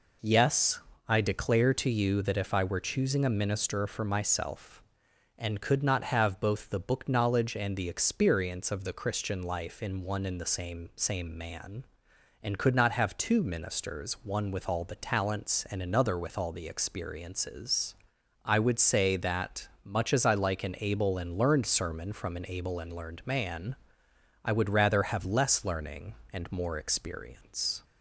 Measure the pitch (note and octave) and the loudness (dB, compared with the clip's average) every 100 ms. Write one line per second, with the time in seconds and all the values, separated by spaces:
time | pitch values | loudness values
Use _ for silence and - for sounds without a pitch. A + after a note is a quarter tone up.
0 | _ _ G#2+ A2 B2 - - - - - | _ _ 4 6 6 4 0 -2 -10 -20
1 | - A2 G2+ - - A#2 B2+ C3 C3 A2 | 0 2 2 -2 2 4 6 4 0 2
2 | G2 G2+ G2+ G2 F#2 G2 F#2 F#2+ - - | 2 2 2 0 0 0 2 -2 -2 -2
3 | C3+ C#3 C3+ G#2 G#2 G#2 - G2+ G#2 - | 0 2 2 2 0 0 -2 -2 -2 -4
4 | G#2+ G2+ G#2 - - - - - _ _ | -2 0 0 -2 -2 -8 -14 -20 _ _
5 | _ _ _ - A2+ G#2 - C#3 C#3 C3 | _ _ _ -6 -4 -4 0 2 4 0
6 | - B2 G#2+ F#2+ G#2+ G#2 - G2 - C3 | 2 4 4 2 0 0 -2 -6 -2 -4
7 | - B2+ A#2+ A#2+ A2+ G#2+ G2+ F#2+ F2 - | 0 2 4 2 0 -2 -4 -2 -4 -2
8 | - - G#3 G#2 F2+ F2+ - G2 G2 - | -4 2 4 4 2 -4 -4 -4 -4 -4
9 | A#2+ - - F#2+ F2+ F2 E2+ - G#2 F#2+ | -4 -4 -4 -4 -2 -4 -6 -6 -6 -4
10 | F2+ G2 G2 F2+ E2+ - F2 E2+ E2+ - | -2 -2 -2 -2 -4 -4 -6 -8 -10 -6
11 | - F#2+ E2+ E2 E2+ E2 F#2+ G#2+ - _ | -4 -2 -4 -8 -10 -10 -10 -12 -12 _
12 | _ _ _ _ G#2+ G2+ C3+ B2+ A#2+ A#2+ | _ _ _ _ -6 2 4 4 4 4
13 | G#2 - - A#3 C3 E2+ - - - D2+ | 0 -2 2 2 2 -4 -4 -6 -6 -8
14 | A2+ - G2+ G#2 G2+ F#2 - E2+ F2 - | -8 -10 -2 -2 0 -2 -2 -4 -4 -8
15 | - A#2 G2+ G#2+ - - - F#2+ F2+ G#2+ | -2 0 0 -2 -2 -4 -4 -6 0 2
16 | A#2+ F2+ E2+ - E2+ E2+ D#2 - - F#2 | 2 0 -4 -4 -4 -4 -8 -6 -6 -4
17 | E2 D#2+ F2 F#2 - C#2 - - - - | -8 -8 -8 -6 -6 -8 -4 -2 -2 -8
18 | _ _ _ _ - G#2+ A2+ A#2 - A2 | _ _ _ _ 2 4 4 4 4 6
19 | F#2+ F#2 F2+ F2+ F#2 - - - G2 G#2+ | 4 4 0 -2 -4 -8 -16 -18 -4 -2
20 | A2+ C3+ A#2+ G2+ F#2+ F#2+ G2 - G#2 G2+ | 2 4 4 4 2 0 -4 -4 -2 2
21 | G2+ F2+ E2+ F2 C3 D3+ A2 - F2 D#2+ | 2 0 -4 2 4 4 2 0 0 -4
22 | F2 G#2 F#2 F2 F2 F2+ F2+ F2 E2 E2+ | -6 -6 -6 -6 -6 -4 -4 -4 -6 -8
23 | E2 E2+ - C3+ F#2+ E2 G2 C3 - _ | -10 -10 -4 -4 -4 -6 -8 -10 -16 _
24 | _ _ _ _ - A2 G2 G#2 G#2 G#2 | _ _ _ _ 0 2 4 6 6 4
25 | - G2 F#2 A2+ C#3 - G2 D#2+ D2+ D2+ | 2 -2 0 2 2 0 0 -4 -6 -10
26 | E2+ - - F#2 F2 F#2 F2 D#2 - - | -12 -16 -10 -8 -6 -4 -4 -4 -4 -4
27 | - - A#1+ - - - - - _ _ | -4 -10 -12 -18 -14 -6 -4 -6 _ _